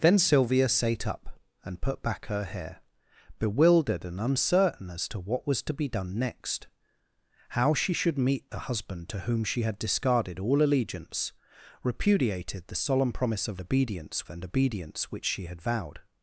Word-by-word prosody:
Then 175 Hz, +5 st, +8 dB
Sylvia 130 Hz, -7 st, +5 dB
sate 115 Hz, -2 st, +2 dB
up, -, -, -7 dB, 0.2 s
and 90 Hz, -1 st, -8 dB
put 135 Hz, +5 st, -3 dB
back 115 Hz, -3 st, -4 dB
her 105 Hz, -1 st, -2 dB
hair, 95 Hz, -, -9 dB, 0.6 s
bewildered 145 Hz, -, +4 dB
and 90 Hz, +1 st, -7 dB
uncertain 135 Hz, -, +2 dB
as 90 Hz, 0 st, -3 dB
to 105 Hz, -, -6 dB
what 105 Hz, +8 st, -3 dB
was 140 Hz, -4 st, +1 dB
to 150 Hz, -, -4 dB
be 150 Hz, 0 st, -1 dB
done 95 Hz, -5 st, -4 dB
next; 125 Hz, 0 st, -3 dB, 0.8 s
how 130 Hz, +6 st, +3 dB
she 180 Hz, -, +2 dB
should 170 Hz, -2 st, +1 dB
meet 135 Hz, +1 st, 0 dB
the -, -, -8 dB
husband 95 Hz, -8 st, -5 dB
to 100 Hz, +1 st, -6 dB
whom 115 Hz, -2 st, +1 dB
she 120 Hz, +2 st, -1 dB
had 110 Hz, -3 st, -2 dB
discarded 110 Hz, -3 st, +1 dB
all 135 Hz, +10 st, +3 dB
allegiance, 140 Hz, -6 st, 0 dB, 0.5 s
repudiated 115 Hz, -, 0 dB
the -, -, -2 dB
solemn 135 Hz, -3 st, +2 dB
promise 115 Hz, -5 st, -1 dB
of 95 Hz, -4 st, -6 dB
obedience 95 Hz, -5 st, -1 dB
and 85 Hz, +1 st, -10 dB
obedience 100 Hz, -5 st, -1 dB
which -, -, -7 dB
she 95 Hz, -, 0 dB
had 85 Hz, -1 st, -11 dB
vowed. 105 Hz, -8 st, -3 dB
120 Hz, 165 wpm, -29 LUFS, 95-135 Hz, 0.8 s, Then